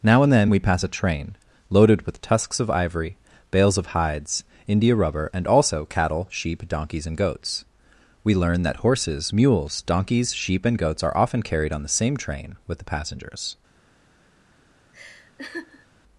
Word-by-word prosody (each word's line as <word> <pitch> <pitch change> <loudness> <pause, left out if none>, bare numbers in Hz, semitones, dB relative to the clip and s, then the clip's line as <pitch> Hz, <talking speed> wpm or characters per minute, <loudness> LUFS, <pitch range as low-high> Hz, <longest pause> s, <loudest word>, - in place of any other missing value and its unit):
Now 115 +5 +7
and 140 -1 +5
then 110 -3 +6
we 100 -2 +4
pass 90 0 +1
a - - -1
train 80 -8 -4 0.3
loaded 105 +2 +7
with - - -10
tusks - - 0
of - - -2
ivory, 85 0 -2 0.3
bales 100 +1 +4
of 95 - -3
hides, 75 -3 -2 0.2
India 110 +4 +4
rubber, 75 -6 -1
and 90 -2 -5
also 75 -1 +4
cattle, 80 +2 -2
sheep, 85 -2 -6
donkeys, 80 0 -6
and 80 0 -7
goats. - - -3 0.6
We 105 - +3
learn 85 -1 +1
that 75 - -2
horses, 90 - 0
mules, 100 - +2
donkeys, 120 +8 0
sheep, 95 +2 -2
and 120 -1 +2
goats 80 -6 -3
are - - -1
often - - +1
carried 75 -1 -2
on 75 -1 -6
the 75 - -12
same 120 - +1
train 75 - -10
with - - -8
the - - -18
passengers. - - -8
90 Hz, 160 wpm, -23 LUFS, 80-105 Hz, 0.6 s, Now